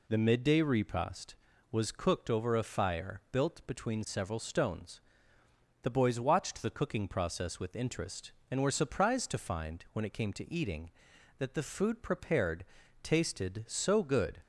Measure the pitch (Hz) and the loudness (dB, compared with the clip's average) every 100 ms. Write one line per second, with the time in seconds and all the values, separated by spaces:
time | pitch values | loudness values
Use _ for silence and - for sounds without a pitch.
0 | _ 110 110 120 123 156 151 117 101 90 | _ 4 6 4 6 4 6 4 2 0
1 | 85 90 - - _ _ _ 110 110 - | -2 -6 -14 -18 _ _ _ -2 0 0
2 | - - - 113 120 113 107 - 98 82 | 2 2 0 0 2 0 0 0 0 0
3 | 92 98 _ 127 160 - - - 120 110 | -4 -12 _ 0 0 -2 -10 -6 -4 -4
4 | 104 - 92 113 - - 127 82 87 - | -4 -4 -4 -6 -2 0 0 -2 -12 -20
5 | _ _ _ _ _ _ _ _ 131 123 | _ _ _ _ _ _ _ _ -2 4
6 | 123 120 127 180 - - 117 - 143 117 | 4 4 4 2 2 -6 -6 -2 -2 0
7 | 98 - 85 - 87 - 92 - 123 - | -2 0 -2 -2 -6 -4 -8 -4 -4 -4
8 | 90 - - - _ 131 139 - 156 - | -8 -10 -16 -20 _ 0 0 2 -2 2
9 | 202 262 - 123 - 85 80 82 - 110 | 2 2 -2 -6 -4 -4 -4 -8 -8 -4
10 | 107 - 107 - - 170 120 78 80 _ | -4 -2 -4 -4 -6 -4 -2 -4 -10 _
11 | - - - _ 135 - 143 - 208 226 | -20 -20 -20 _ -4 -4 -6 0 0 0
12 | - 180 - 156 90 82 - - - - | -4 -6 0 2 2 -2 -10 -20 -20 -16
13 | - 160 165 - 92 104 110 - - 214 | 2 2 2 -2 -4 -4 -8 -2 2 2
14 | 147 135 82 - | 4 2 2 -4